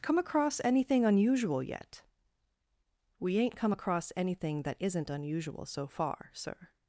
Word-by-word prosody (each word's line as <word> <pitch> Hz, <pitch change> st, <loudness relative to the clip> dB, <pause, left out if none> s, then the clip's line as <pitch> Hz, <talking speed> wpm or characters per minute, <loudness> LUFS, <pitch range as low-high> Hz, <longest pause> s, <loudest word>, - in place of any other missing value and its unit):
"Come 315 Hz, +2 st, +2 dB
across 295 Hz, -4 st, +2 dB
anything 255 Hz, 0 st, +4 dB
unusual 210 Hz, -, +4 dB
yet?" -, -, -10 dB, 1.2 s
"We 180 Hz, +2 st, 0 dB
ain't 230 Hz, 0 st, +2 dB
come 220 Hz, -2 st, +1 dB
across 175 Hz, -3 st, -2 dB
anything 175 Hz, -5 st, -2 dB
that 145 Hz, -2 st, -5 dB
isn't 175 Hz, -6 st, -2 dB
unusual 145 Hz, +1 st, -5 dB
so 140 Hz, -1 st, -6 dB
far, -, -, -5 dB
sir. -, -, -10 dB
185 Hz, 140 wpm, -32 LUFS, 155-245 Hz, 1.2 s, anything